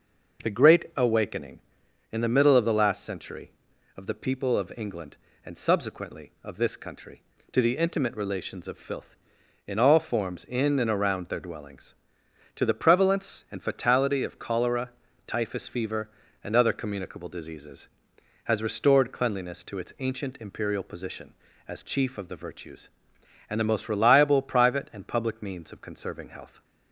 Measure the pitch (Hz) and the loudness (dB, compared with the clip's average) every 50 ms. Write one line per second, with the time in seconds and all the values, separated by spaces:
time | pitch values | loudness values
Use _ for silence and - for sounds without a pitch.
0 | _ _ _ _ _ _ _ _ - 113 101 107 131 156 170 170 - - _ - | _ _ _ _ _ _ _ _ -4 -4 4 8 10 10 10 8 4 -4 _ 2
1 | 127 120 110 113 107 - - 90 71 67 67 - _ _ _ _ _ _ _ _ | 2 4 4 2 2 0 -4 -8 -8 -10 -16 -18 _ _ _ _ _ _ _ _
2 | _ _ - 113 117 113 120 135 143 147 135 123 107 113 107 107 107 101 92 - | _ _ -4 -2 0 2 4 6 6 8 6 6 4 4 2 4 2 2 2 -2
3 | - - 101 85 - - 80 76 - - _ _ _ _ _ _ _ _ _ - | -6 -10 -10 -10 -8 -10 -10 -12 -12 -16 _ _ _ _ _ _ _ _ _ -10
4 | 95 98 - - - 131 131 131 135 127 120 104 92 87 - - 110 104 87 85 | -6 -6 -6 -4 -2 -4 -4 -2 0 0 0 0 -2 -4 -6 -8 -6 -6 -6 -8
5 | 80 73 - _ _ _ _ _ _ 90 85 - - - 180 170 131 113 - - | -10 -10 -14 _ _ _ _ _ _ -14 -12 -4 2 2 2 2 2 -8 -8 -8
6 | 98 87 - 80 76 71 _ _ - 104 90 95 117 113 - - - 90 76 - | -10 -10 -10 -14 -14 -16 _ _ -12 -12 -2 0 -2 -2 -2 -6 -12 -12 -12 -12
7 | - - 69 - _ _ _ _ _ _ - 131 117 117 123 143 170 170 - 175 | -14 -16 -18 -20 _ _ _ _ _ _ 2 4 4 4 2 0 -2 -2 0 0
8 | 131 113 - 107 104 98 98 92 - - - 92 - 95 90 - - - 101 78 | -2 0 -2 -4 -4 -2 -2 -4 -4 -6 -10 -8 -8 -10 -10 -10 -8 -8 -8 -8
9 | - - - _ _ _ _ _ _ _ _ _ _ - 101 104 120 139 156 160 | -8 -14 -20 _ _ _ _ _ _ _ _ _ _ -6 0 4 6 6 6 6
10 | - - 123 110 98 90 90 90 - - 123 123 139 147 147 135 120 113 107 98 | 4 0 -2 -2 0 -2 -6 -8 -10 -6 -2 0 0 2 2 0 0 0 0 2
11 | 101 98 95 92 90 - 101 85 80 90 85 76 73 71 69 67 - - _ _ | 2 0 0 -2 -4 -6 -6 -6 -6 -8 -10 -10 -12 -16 -18 -20 -20 -20 _ _
12 | _ _ _ _ _ _ _ _ _ _ _ - 127 110 110 - - 160 175 180 | _ _ _ _ _ _ _ _ _ _ _ -2 0 0 0 4 6 6 6 6
13 | 190 190 196 190 - - - - - _ - 95 - 110 - - - 123 123 131 | 6 2 2 0 -4 -10 -14 -14 -14 _ -14 -6 -6 -6 -6 -2 0 2 4 4
14 | 135 135 143 135 120 90 - _ - - 113 117 123 120 120 120 123 123 _ _ | 4 2 0 -2 -2 -6 -8 _ -6 -2 0 0 0 0 0 -2 -4 -8 _ _
15 | _ _ _ _ _ - - 120 117 - - 120 - - - 123 113 104 110 110 | _ _ _ _ _ -6 -2 -2 -2 -2 -4 -8 -8 -4 -4 -4 -2 -2 -2 -4
16 | 107 - _ _ _ _ _ _ - 104 107 120 120 113 104 - - 107 104 98 | -6 -8 _ _ _ _ _ _ -6 2 2 4 4 4 0 -2 -4 -6 -4 -6
17 | 95 - - 95 87 85 - 87 78 82 80 76 71 73 69 - - _ _ _ | -6 -8 -10 -12 -12 -8 -8 -8 -8 -8 -10 -12 -12 -14 -16 -16 -18 _ _ _
18 | _ _ _ _ _ _ _ _ _ - 113 104 110 107 - - - 143 139 135 | _ _ _ _ _ _ _ _ _ -2 0 0 0 -4 -4 2 4 6 6 6
19 | 127 123 - - 123 117 104 98 90 90 87 - - - - 92 90 - - - | 4 2 -2 -2 -2 -2 -2 -4 -6 -8 -10 -10 -10 -8 -6 -6 -6 -8 -8 -6
20 | 131 131 127 - 151 131 113 - 110 101 - - 107 104 104 98 92 _ - 87 | -4 -4 -4 -4 -8 -8 -8 -10 -12 -12 -6 -4 -2 -2 -2 -2 -4 _ -10 -8
21 | 92 90 - - 76 67 _ _ _ _ _ _ _ - 90 - - - - 143 | -8 -8 -8 -10 -14 -16 _ _ _ _ _ _ _ -10 -10 -10 -8 -4 -2 -2
22 | 135 120 - - 92 85 92 78 87 85 78 - - 76 69 - - - _ _ | -2 -2 -4 -10 -10 -10 -10 -10 -10 -10 -10 -12 -14 -16 -16 -16 -18 -20 _ _
23 | _ _ _ _ _ _ _ _ - _ 107 110 110 107 110 101 - - 107 101 | _ _ _ _ _ _ _ _ -10 _ -4 -2 2 2 0 0 0 -2 0 4
24 | 107 117 127 143 147 139 147 139 135 - - 123 120 123 123 135 135 - - 107 | 6 8 8 8 6 6 4 2 2 0 2 4 4 4 2 -2 -8 -8 -14 -14
25 | 95 - - 117 113 113 107 _ 110 98 95 87 80 - - - - - 80 - | -10 -4 -4 -2 -2 -2 -4 _ -8 -8 -8 -8 -10 -12 -16 -14 -14 -14 -14 -10
26 | - 95 82 82 78 71 - 73 67 - _ - _ _ _ _ _ _ | -8 -8 -8 -8 -12 -12 -14 -16 -18 -18 _ -20 _ _ _ _ _ _